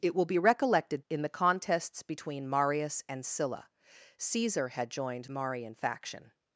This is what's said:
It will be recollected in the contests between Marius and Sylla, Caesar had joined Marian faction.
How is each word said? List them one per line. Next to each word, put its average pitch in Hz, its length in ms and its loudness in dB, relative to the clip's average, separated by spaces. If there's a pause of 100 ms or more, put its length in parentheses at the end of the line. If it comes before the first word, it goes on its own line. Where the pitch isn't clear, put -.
It 175 140 2
will 180 100 4
be 175 140 2
recollected 190 720 4
in 151 120 -2
the 151 60 -2
contests 180 720 2
between 143 460 -6
Marius 143 600 0
and 131 180 -8
Sylla, - 420 -4 (500)
Caesar 214 520 0
had 120 200 -4
joined 127 380 -4
Marian 131 460 -4
faction. - 580 -6 (240)